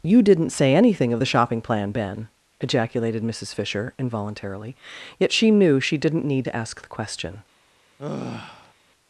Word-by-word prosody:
"You 225 +10 +6
didn't 195 -6 +5
say 135 -3 +2
anything 145 - +4
of 120 - -3
the 135 - 0
shopping 120 -2 +1
plan, 105 -3 -3
Ben?" 110 0 -7 0.3
ejaculated 115 -1 -2
Missus 110 -3 -7
Fisher, 100 -1 -5
involuntarily, 105 -1 -8 0.4
yet - - +2
she 220 -1 +5
knew 170 -10 +5
she 160 - 0
didn't 160 +1 -1
need 135 -3 -2
to - - -7
ask 115 -1 -8
the - - -19
question. - - -9
120 Hz, 150 wpm, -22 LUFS, 110-150 Hz, 0.4 s, You